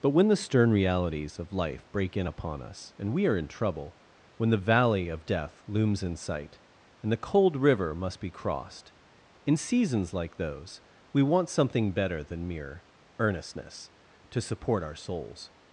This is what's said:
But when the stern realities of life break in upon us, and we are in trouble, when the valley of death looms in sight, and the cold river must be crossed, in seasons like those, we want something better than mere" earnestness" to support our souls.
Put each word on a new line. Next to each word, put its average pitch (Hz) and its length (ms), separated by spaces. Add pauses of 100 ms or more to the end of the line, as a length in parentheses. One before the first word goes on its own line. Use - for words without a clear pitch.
But 143 80
when 175 200
the 214 60
stern 120 360
realities 90 680
of 85 160
life 82 380
break 98 260
in 95 80
upon 78 400
us, - 340
and 104 160
we 190 140
are 117 100
in 78 120
trouble, 78 480 (400)
when 113 120
the 113 80
valley 107 520
of 80 160
death 80 420
looms 107 360
in 87 120
sight, - 460 (420)
and 107 80
the 113 60
cold 190 400
river 113 360
must 90 280
be 92 100
crossed, - 600 (520)
in 147 120
seasons 139 560
like 85 240
those, 71 440 (300)
we 139 100
want 160 280
something 123 440
better 90 300
than 85 240
mere" 78 380 (340)
earnestness" - 720 (400)
to 123 100
support 104 440
our 76 100
souls. - 560 (220)